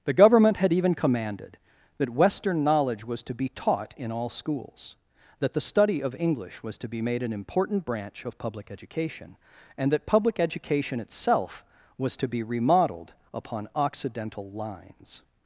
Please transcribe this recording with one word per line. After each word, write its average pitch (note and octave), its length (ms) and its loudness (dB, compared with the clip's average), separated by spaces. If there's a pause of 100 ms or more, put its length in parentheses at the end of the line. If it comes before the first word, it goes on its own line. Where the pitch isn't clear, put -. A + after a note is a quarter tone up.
The C#3+ 80 -2
government G#3+ 440 8
had F#3 160 2
even F3+ 220 4
commanded G#2+ 640 -2 (420)
that B2+ 100 0
Western E3 540 2
knowledge C#3 400 0
was A#2 200 -6
to B2 120 -8
be C3 140 -4
taught G#2+ 480 -2
in A#2 140 -6
all A#2 180 -4
schools; - 680 -8 (440)
that C3+ 140 -2
the D3 80 0
study G#3 400 2
of B2+ 160 -4
English D3+ 460 -2
was A2 160 -8
to - 80 -8
be A2+ 140 -6
made A#2+ 200 -2
an A#2+ 100 -4
important F3+ 540 -2
branch G#2+ 400 -8
of B2 140 -10
public G#2+ 320 -8
education; D3+ 640 -10 (400)
and C3+ 140 2
that D3 160 0
public G#3+ 320 4
education D3 600 -2
itself - 640 -2 (360)
was C3 180 -2
to C3 100 -2
be A#2 140 -4
remodeled A#2 720 0 (200)
upon G#2+ 420 -8
Occidental A2+ 760 -4
lines. G2+ 720 -12 (240)